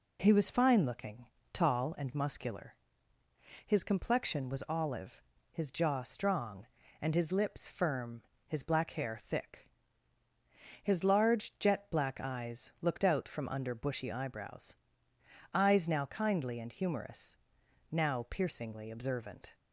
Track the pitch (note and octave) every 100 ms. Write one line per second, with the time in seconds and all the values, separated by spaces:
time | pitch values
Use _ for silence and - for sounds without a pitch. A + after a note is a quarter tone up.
0 | _ - G3+ G#3 G3 - C4 A#3 C3+ A#2
1 | G#2 A2 A#2+ _ _ - E3 B2 C3+ -
2 | C3+ D3 C#3 - - G2+ A#2+ _ _ _
3 | _ _ _ _ - - - G3+ - G3
4 | - A#3+ - D3 C3 C3 - E3 D#3 A2+
5 | F#2+ - _ _ _ - D3+ - E3 C3+
6 | B2 - G3+ F3 A2+ G2 - _ - _
7 | D#3 D#3+ D#3 F#3 G#3 - - - E3 C3
8 | A#2+ A#2 _ _ _ D3 - D#3+ D#3+ -
9 | A#2+ A2 - D#3 - - _ _ _ _
10 | _ _ _ _ _ _ - - - F#3
11 | F#3 G3+ A3 A#3 - _ G3+ G3+ - D#3+
12 | C3+ - C3+ B2+ A#2+ A#2+ - _ E3+ -
13 | F#3+ C#3+ - - C3+ C3+ B2 A#2 C#3+ -
14 | B2 A2 C3+ A2 G2 - - - _ _
15 | _ _ _ - - F3+ G3 G3+ E3 D3+
16 | C#3+ - G#3+ F#3+ B2+ A#2+ A#2 - F#3 C#3
17 | - - - - _ _ _ _ _ D#3+
18 | D#3 B2+ A#2 - F3+ - A2+ G#2+ A2 A2+
19 | B2+ B2 A2 F#2 - - _